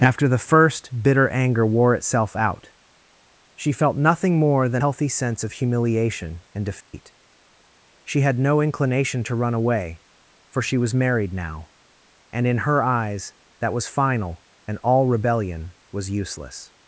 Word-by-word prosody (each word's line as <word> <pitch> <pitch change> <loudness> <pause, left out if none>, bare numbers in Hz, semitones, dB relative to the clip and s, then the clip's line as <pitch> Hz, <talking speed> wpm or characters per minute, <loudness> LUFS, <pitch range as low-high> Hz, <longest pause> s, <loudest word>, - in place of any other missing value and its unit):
After 130 +2 +5
the 125 -2 +2
first 155 -6 +3
bitter 135 0 +5
anger 125 -2 +1
wore 120 +3 +4
itself 110 -3 -1
out, - - -2 0.8
she 150 - -2
felt 145 0 +1
nothing 165 +3 +3
more 140 -4 +3
than 125 +1 -1
healthy 145 +2 0
sense 120 -3 -2
of 110 - -8
humiliation 115 - -1
and 105 +1 -5
defeat. 100 -1 -12 0.9
She 145 - -1
had 135 -3 +1
no 145 +3 +3
inclination 135 -4 -1
to 120 +2 -4
run 120 0 -1
away, 110 -8 -2 0.5
for - - -3
she 130 - -1
was 120 0 -1
married 120 -7 0
now, 80 -3 -9 0.6
and 120 +2 -1
in 120 -2 +1
her 145 +1 +2
eyes 110 -6 -2 0.3
that - - -2
was 120 -2 -2
final 115 - -2 0.2
and 105 0 -7
all 130 +2 +3
rebellion 105 -8 -2 0.2
was 100 -1 -7
useless. 100 -2 -8
120 Hz, 155 wpm, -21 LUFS, 110-135 Hz, 0.9 s, After